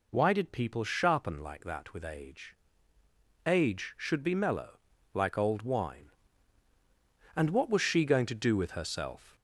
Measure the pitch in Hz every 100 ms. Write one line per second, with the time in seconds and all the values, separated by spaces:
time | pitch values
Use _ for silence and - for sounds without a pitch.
0 | _ 110 160 202 175 - 117 117 110 -
1 | 175 151 - 76 73 73 87 76 - 87
2 | 80 76 67 - - _ _ _ _ _
3 | _ _ _ _ 165 180 139 92 - -
4 | - 156 151 185 196 92 64 - _ _
5 | _ 98 95 - 104 107 113 123 82 65
6 | 73 _ _ _ _ _ _ _ _ _
7 | _ _ - - 156 208 277 208 - 170
8 | 147 135 120 110 120 104 87 - - -
9 | 69 - - _